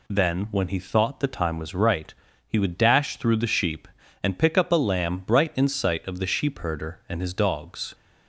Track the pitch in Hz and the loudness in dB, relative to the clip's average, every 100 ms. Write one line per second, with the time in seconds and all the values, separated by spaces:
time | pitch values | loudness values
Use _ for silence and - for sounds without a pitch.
0 | _ 101 90 87 107 104 92 92 - 110 | _ 2 2 0 0 -2 0 -4 0 2
1 | 113 - 139 - 85 82 80 90 110 85 | 2 -2 -6 0 -2 -2 -4 2 2 2
2 | 80 - _ _ _ 107 98 87 113 131 | -4 -20 _ _ _ -2 -2 2 4 4
3 | 143 - 117 113 110 - 85 76 - _ | 0 -2 0 2 0 -2 -2 -4 -12 _
4 | - _ 98 92 160 160 170 170 113 92 | -20 _ -4 2 2 2 2 0 2 0
5 | 87 90 92 123 160 - 135 - 92 85 | 0 -2 2 2 2 0 0 0 0 0
6 | - 90 92 - 147 - 82 76 80 - | -4 -4 -4 -2 -4 -4 -6 -4 -6 -10
7 | _ 85 90 87 101 76 80 - - - | _ -4 -4 0 0 0 -8 -12 -14 -14
8 | _ _ | _ _